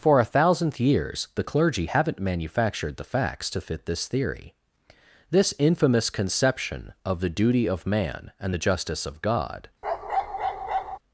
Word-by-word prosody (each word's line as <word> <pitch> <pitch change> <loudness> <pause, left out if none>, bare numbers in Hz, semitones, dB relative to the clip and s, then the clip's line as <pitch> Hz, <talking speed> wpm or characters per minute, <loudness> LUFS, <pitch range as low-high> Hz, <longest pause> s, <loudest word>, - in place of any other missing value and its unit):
For 150 -3 +7
a 120 - +5
thousandth 160 +4 +3
years 135 +3 +2
the - - -1
clergy 145 - +2
haven't 85 - +1
manufactured 90 - -2
the - - -10
facts - - -2
to - - -4
fit 80 -1 -8
this 85 0 -3
theory 130 +1 -3 0.8
this 195 +3 +5
infamous 145 -7 +4
conception 110 +7 0
of 95 -2 -2
the 95 - 0
duty 115 +7 +3
of 95 -3 -3
man 105 +1 -2
and 95 -2 -2
the 90 - -2
justice - - -1
of 75 +5 -13
God. 115 +3 -2
115 Hz, 145 wpm, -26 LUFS, 90-140 Hz, 0.8 s, For